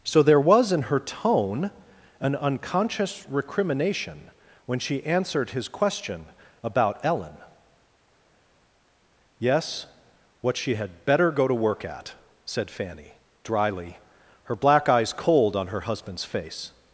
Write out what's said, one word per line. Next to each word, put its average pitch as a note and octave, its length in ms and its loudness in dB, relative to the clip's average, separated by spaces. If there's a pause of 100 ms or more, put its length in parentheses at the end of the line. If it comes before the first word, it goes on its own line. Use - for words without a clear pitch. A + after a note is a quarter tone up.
So D#3 200 4
there D3 180 8
was G3+ 300 6
in D#3+ 120 0
her C#3+ 160 0
tone D3 720 -2 (480)
an C#3 160 -2
unconscious F3+ 920 -4
recrimination C#3+ 1000 -4 (340)
when B2 140 -4
she C3+ 240 -6
answered D#3+ 480 -2
his B2+ 160 -6
question F#2+ 600 -4 (360)
about A2 400 0
Ellen. F#2+ 340 -4 (2000)
"Yes - 480 0 (560)
what B2 140 0
she B2 200 -2
had G2+ 280 -10
better D#3+ 260 4
go C#3+ 180 2
to C3 60 2
work A2 300 0
at," - 300 -12 (320)
said - 240 -6
Fanny, E2+ 480 -12 (240)
dryly, G2+ 560 -2 (460)
her A#2+ 120 -4
black C#3+ 320 4
eyes A#2+ 260 4
cold A#2+ 420 4
on F#2 120 -4
her G2 140 -6
husband's G2+ 440 -8
face. - 460 -8 (220)